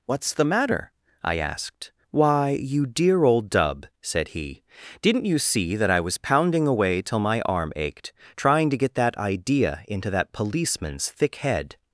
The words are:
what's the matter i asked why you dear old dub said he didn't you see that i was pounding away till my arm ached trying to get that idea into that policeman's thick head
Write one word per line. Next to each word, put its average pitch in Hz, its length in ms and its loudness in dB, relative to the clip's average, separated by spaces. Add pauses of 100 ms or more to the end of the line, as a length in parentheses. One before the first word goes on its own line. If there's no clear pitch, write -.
what's - 280 -4
the 151 120 2
matter 214 460 0 (300)
i 85 160 -2
asked - 540 -8 (200)
why 147 460 2
you 139 280 -2
dear 170 380 2
old 117 260 4
dub 73 360 0 (160)
said - 280 -2
he 73 360 -10 (380)
didn't 233 240 2
you 170 120 2
see 98 380 0
that 104 140 0
i 90 100 4
was 87 180 -2
pounding 160 480 2
away 98 360 2
till 110 180 -2
my 107 220 0
arm 82 340 -2
ached 76 380 -8 (220)
trying 151 340 2
to 135 80 0
get 131 160 -2
that 120 240 0
idea 98 680 0
into 101 240 -4
that 90 200 0
policeman's 104 800 -4
thick - 260 -2
head 82 420 -4 (160)